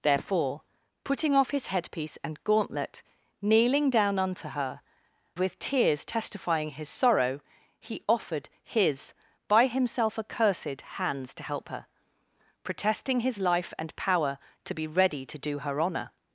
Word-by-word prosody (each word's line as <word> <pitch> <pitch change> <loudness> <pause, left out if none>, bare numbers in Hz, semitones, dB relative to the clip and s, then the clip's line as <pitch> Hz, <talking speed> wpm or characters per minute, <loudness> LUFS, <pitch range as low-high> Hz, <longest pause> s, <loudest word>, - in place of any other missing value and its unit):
Therefore, 145 0 +1 0.4
putting 280 +1 +1
off 275 -1 +4
his 280 -2 0
headpiece 165 -4 -3
and 155 -1 -7
gauntlet, 215 0 0 0.4
kneeling 240 +7 +5
down 205 -5 +3
unto 185 -4 -2
her, 140 -3 -4 0.5
with 185 +1 -2
tears 240 - +2
testifying 170 -8 0
his 150 +1 -4
sorrow, 145 - +3 0.4
he 225 0 -8
offered 195 -9 0
his, 165 - +1 0.3
by 225 +5 +7
himself 235 -3 +1
accursed, 205 - 0
hands 135 -2 -4
to 155 - -10
help 145 0 -5
her, - - -9 0.8
protesting 230 +5 +1
his 245 -2 0
life 175 -2 +1
and 160 -1 -7
power 155 -7 +1 0.3
to - - -3
be 155 0 -4
ready 155 -5 +2
to 150 - -8
do 145 0 -4
her 140 +1 -3
honour. 170 +1 -1
185 Hz, 140 wpm, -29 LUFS, 150-225 Hz, 0.8 s, by